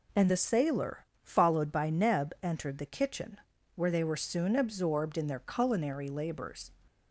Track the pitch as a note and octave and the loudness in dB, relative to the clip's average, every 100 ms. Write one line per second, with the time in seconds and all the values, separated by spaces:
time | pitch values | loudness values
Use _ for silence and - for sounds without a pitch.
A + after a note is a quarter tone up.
0 | _ G#3 F#3 F3+ - A3+ D#4 A3+ - - | _ 4 4 4 2 4 4 2 -2 -8
1 | _ _ - - E3+ D#3+ D3+ D3+ D#3 D#3+ | _ _ 0 4 6 4 0 0 0 2
2 | A3 F3 D3+ - F3 E3 C#3+ C#3 C#3+ - | 2 2 -2 -6 -6 -4 -6 -8 -10 -4
3 | C#4 - - G3 _ _ _ - F3 E3+ | -4 -4 -12 -12 _ _ _ -4 0 0
4 | D#3+ D3+ - E3+ F3+ B3+ A#3 G3+ F3 D3+ | 0 -4 -4 -2 0 0 0 -2 0 0
5 | D#3 D#3 D3+ C3 - - B3+ G#3 D3 C#3 | -2 -4 -4 -6 -6 -2 0 0 -2 -4
6 | C#3 C#3+ D#3+ D3 F#2 - - - _ _ | -6 -4 -6 -6 -10 -12 -18 -20 _ _
7 | _ | _